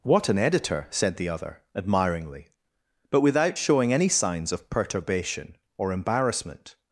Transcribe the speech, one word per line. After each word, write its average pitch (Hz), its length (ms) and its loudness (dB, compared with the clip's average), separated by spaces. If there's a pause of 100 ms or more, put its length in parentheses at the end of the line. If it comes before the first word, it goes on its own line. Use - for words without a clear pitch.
"What 175 260 4
an 98 100 2
editor!" 104 500 0
said 92 280 -2
the 87 120 -4
other 78 320 -8 (140)
admiringly, 87 720 -2 (640)
but 143 100 4
without 143 380 2
showing 127 360 2
any 170 140 2
signs 87 460 -2
of - 160 -8
perturbation 90 880 -4 (180)
or 95 160 -2
embarrassment. 110 840 -4 (160)